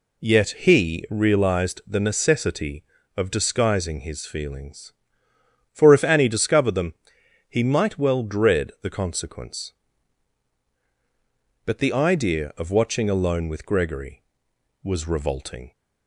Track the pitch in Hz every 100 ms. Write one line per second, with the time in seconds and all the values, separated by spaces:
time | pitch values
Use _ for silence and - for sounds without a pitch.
0 | _ _ 113 110 101 - - 156 82 82
1 | - 110 107 101 95 90 92 - - 101
2 | 104 - - 151 95 - 76 71 _ _
3 | _ - 92 107 - - 113 101 85 76
4 | 71 73 - 78 73 69 69 - - _
5 | _ _ _ _ _ _ _ - 151 143
6 | 143 156 127 107 - 156 123 95 85 -
7 | _ _ _ _ _ 123 120 143 208 -
8 | 139 131 110 101 110 82 69 _ 92 -
9 | 90 - - - 60 - - _ _ _
10 | _ _ _ _ _ _ _ _ _ _
11 | _ _ _ _ _ _ - 113 131 120
12 | 160 185 107 80 73 - 82 101 113 -
13 | 104 98 90 85 82 78 - 98 85 69
14 | 65 - _ _ _ _ _ _ 95 90
15 | 78 82 73 67 - 62 64 _ _ _